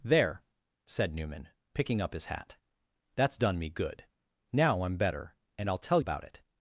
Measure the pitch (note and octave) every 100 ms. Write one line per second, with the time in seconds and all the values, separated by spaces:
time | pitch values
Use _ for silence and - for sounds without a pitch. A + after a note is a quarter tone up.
0 | A2+ D#3 F#2+ - _ _ _ _ - -
1 | F#2+ D#2 D#2 D2 - _ _ - C#3 A2
2 | F2+ E2 - D#2 - - _ _ _ _
3 | _ - C#3 - A2 F2+ D#2+ D#2+ D#2+ -
4 | - _ _ _ _ B2+ D#3 F#2+ F#2 F2+
5 | G2 D2 C#2 _ _ - G2 F#2 - F3
6 | G#2+ C#2+ - - _ _